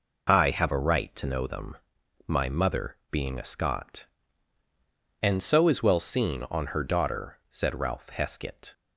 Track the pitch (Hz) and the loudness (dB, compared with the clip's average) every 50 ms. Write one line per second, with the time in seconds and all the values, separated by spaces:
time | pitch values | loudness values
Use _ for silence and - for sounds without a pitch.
0 | _ _ _ _ _ - 98 95 80 69 - - 85 76 71 69 69 80 82 67 | _ _ _ _ _ 4 4 6 6 2 2 0 0 0 0 0 2 2 2 2
1 | 53 - _ - - 69 67 65 64 64 - 50 52 53 - - _ _ _ _ | 0 -4 _ -6 -4 -2 -2 -2 -4 -4 -6 -10 -10 -12 -14 -16 _ _ _ _
2 | _ _ _ _ _ - 82 69 67 65 67 80 92 92 - 62 50 52 - _ | _ _ _ _ _ -2 -2 -2 0 -2 0 0 0 0 0 -2 -6 -8 -12 _
3 | _ _ - 76 67 67 65 58 - - - - 82 73 58 50 - _ - - | _ _ -4 -4 -2 -2 -6 -4 -2 -2 -2 0 0 -2 -2 -4 -8 _ -10 -10
4 | - _ _ _ _ _ _ _ _ _ _ _ _ _ _ _ _ _ _ _ | -10 _ _ _ _ _ _ _ _ _ _ _ _ _ _ _ _ _ _ _
5 | _ _ _ _ - 101 98 95 - - - 156 170 170 131 - - 104 92 85 | _ _ _ _ 0 0 2 2 2 4 4 6 6 4 2 4 4 4 4 6
6 | - - - 127 117 87 69 64 62 - - 80 73 - - 76 69 - 90 87 | 4 4 4 2 2 0 -2 -4 -6 -4 -4 -4 -4 -2 -4 -4 -2 0 0 0
7 | 76 67 57 52 50 - - _ _ _ - - - 71 - 65 67 62 57 - | 0 -2 -4 -6 -8 -12 -16 _ _ _ -4 -2 -2 -2 -2 -2 -4 -4 -4 -8
8 | - - - - 73 - - - - - - _ - - - _ _ _ _ | -12 -14 -6 -4 -2 -2 -2 -4 -4 -10 -10 _ -12 -12 -12 _ _ _ _